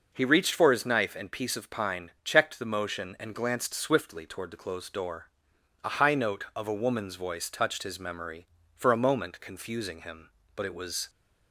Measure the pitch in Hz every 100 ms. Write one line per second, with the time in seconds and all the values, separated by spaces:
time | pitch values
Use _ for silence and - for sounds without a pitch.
0 | _ - 127 160 - - 160 120 123 117
1 | 98 - 98 - 123 120 - - 104 90
2 | 87 _ - 156 151 - 117 107 104 -
3 | 92 98 113 107 120 120 - - - 156
4 | - 85 80 - 90 85 101 92 - 101
5 | 90 82 - _ _ _ _ _ 110 -
6 | 143 147 113 98 - - 107 104 123 117
7 | 98 90 90 85 - - 110 - 98 87
8 | 90 85 85 80 - _ _ _ 131 117
9 | 131 131 90 - - 95 - 113 98 82
10 | 87 80 78 _ _ - 98 87 90 -
11 | - _ _ _ _